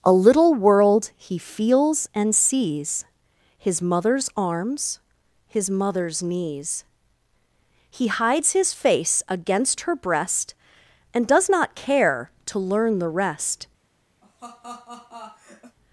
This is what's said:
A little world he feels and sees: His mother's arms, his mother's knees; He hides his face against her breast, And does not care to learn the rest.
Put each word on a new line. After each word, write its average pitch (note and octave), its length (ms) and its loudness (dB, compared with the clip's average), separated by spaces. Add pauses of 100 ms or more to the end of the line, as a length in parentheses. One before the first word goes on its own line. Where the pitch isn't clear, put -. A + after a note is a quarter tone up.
A F#3 80 6
little C4 440 6
world G3+ 600 4
he - 220 -10
feels C4+ 760 0
and G#3 180 0
sees: E3 720 -2 (540)
His F3+ 240 -4
mother's G3 520 0
arms, G3 640 -4 (500)
his G3 220 -4
mother's F#3 540 -2
knees; E3+ 600 -6 (1080)
He B3 160 -4
hides A#3+ 460 0
his F#4+ 200 0
face - 560 0
against F#3+ 520 -2
her F4 140 -2
breast, E3+ 600 -4 (580)
And A#3+ 140 -2
does D#4+ 220 4
not F4+ 260 0
care E3 560 0 (160)
to - 100 -6
learn G3+ 400 0
the E3+ 120 -2
rest. E3 580 -6 (2250)